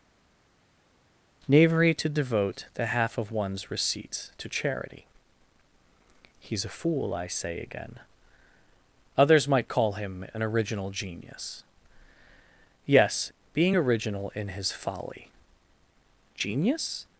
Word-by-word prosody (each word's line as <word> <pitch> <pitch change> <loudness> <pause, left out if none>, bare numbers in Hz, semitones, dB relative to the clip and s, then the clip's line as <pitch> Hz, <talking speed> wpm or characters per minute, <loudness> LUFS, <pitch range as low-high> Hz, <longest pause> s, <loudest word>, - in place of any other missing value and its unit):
Knavery 165 +3 +7
to 155 - -2
devote 125 -10 -1
the 115 - -1
half 115 +1 0
of 110 -1 -5
one's 95 -3 -4
receipts - - -2
to - - -9
charity? - - -4 1.3
He's 105 -3 -4
a - - -7
fool 165 -4 -3
I 85 +1 -4
say 85 -1 -4
again." - - -11 1.2
"Others 145 0 +7
might 135 -4 +3
call 105 -3 +1
him 95 -3 -8
an 110 - -8
original 110 -3 -1
genius." 95 -3 -9 1.2
"Yes, - - +5 0.2
being 180 +5 +4
original 110 - +1
in 105 -1 -6
his 95 0 -2
folly. - - -9 1.1
Genius? 170 - -1
110 Hz, 105 wpm, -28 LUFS, 100-145 Hz, 1.3 s, Knavery